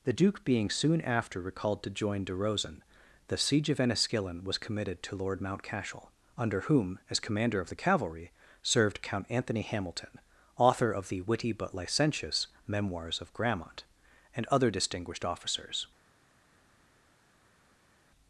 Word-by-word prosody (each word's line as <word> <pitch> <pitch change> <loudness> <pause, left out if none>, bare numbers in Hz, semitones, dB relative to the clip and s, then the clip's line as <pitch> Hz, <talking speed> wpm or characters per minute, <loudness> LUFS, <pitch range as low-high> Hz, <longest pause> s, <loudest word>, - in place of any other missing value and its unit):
The 130 -3 +1
Duke 185 +7 +4
being 115 -7 +2
soon 160 +3 +4
after 115 -7 -1
recalled 95 +3 -3
to - - -5
join 100 0 -2
De 95 - -5
Rosen, 100 +1 -1 0.4
the - - -2
siege 150 +2 +4
of 145 - +1
Enniskillen 105 -7 +2
was 95 0 0
committed 105 -5 -5
to - - -6
Lord 95 -1 -3
Mountcashel, 95 0 -7 0.3
under 110 -5 -1
whom, 95 -9 +3
as - - +4
commander 110 -1 0
of 85 -3 -5
the - - -9
cavalry, 80 +2 +1 0.3
served 105 -5 +4
Count 100 -2 -4
Anthony 125 -2 -1
Hamilton, 100 -5 -6 0.4
author 125 -1 +6
of 100 -1 -5
the 95 - -4
witty 115 +4 0
but 95 -3 -6
licentious 140 - +2 0.2
"Memoirs 90 -6 -3
of - - -13
Grammont," - - -2 0.5
and 115 -1 -3
other 130 -4 +5
distinguished 95 -2 -2
officers. - - -2
105 Hz, 140 wpm, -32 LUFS, 95-120 Hz, 0.5 s, author